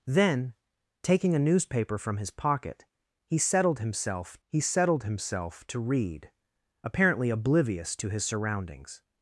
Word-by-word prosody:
Then, 130 -5 +3 0.5
taking 180 -1 +4
a - - +3
newspaper 140 - +2
from 105 +1 -5
his 100 -3 -6
pocket, 145 +5 -3 0.4
he 160 - 0
settled 180 -1 +3
himself 100 -4 -5
he 155 - -1
settled 170 - +2
himself 95 -4 -6
to 120 - -5
read, 115 - -2 0.5
apparently 175 -10 +3
oblivious 110 - +1
to 105 - -4
his 105 -2 -2
surroundings. 100 -10 -5
120 Hz, 130 wpm, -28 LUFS, 105-160 Hz, 0.5 s, taking